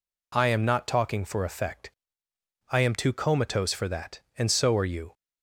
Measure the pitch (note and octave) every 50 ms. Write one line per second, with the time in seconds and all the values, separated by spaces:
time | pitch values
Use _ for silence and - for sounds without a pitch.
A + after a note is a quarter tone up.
0 | _ _ _ _ _ _ - B2 B2 B2 A#2 A2 A2 A#2 B2 A#2+ - - - A#2+
1 | A2+ - - G#2 F#2+ - - G#2+ F#2 E2+ - - G#2 E2 - _ - - _ _
2 | _ _ _ _ _ _ _ _ _ _ _ _ _ _ - B2+ B2+ A#2+ A#2 -
3 | - C3+ A#2+ - - D3+ D#3 C#3+ A#2+ - - G#2 F#2+ - - - G2+ F#2 F2+ D#2+
4 | E2 - - - _ _ _ - A#2+ A2 - - - B2+ A#2 G#2 F#2+ F#2 F2 E2
5 | D#2+ E2+ - _ _ _ _ _